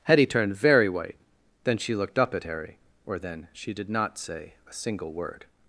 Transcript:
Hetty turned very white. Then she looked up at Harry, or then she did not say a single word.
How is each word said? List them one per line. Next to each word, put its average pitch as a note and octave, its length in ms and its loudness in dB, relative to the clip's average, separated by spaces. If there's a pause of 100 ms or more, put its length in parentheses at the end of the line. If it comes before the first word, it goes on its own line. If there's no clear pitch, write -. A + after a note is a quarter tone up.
Hetty D3+ 220 8
turned G#2 300 0
very A#2 340 6
white. F2 260 -6 (480)
Then A#2+ 140 0
she A#2 180 -4
looked G2+ 220 -2
up C3 160 2
at F2+ 120 -6
Harry, D#2+ 360 -10 (280)
or F#2 120 -6
then E2 340 -10
she - 200 -10
did G2 160 -8
not A2 300 -4
say E2 360 -12 (140)
a - 60 -20
single F2 400 -6
word. E2 320 -8 (240)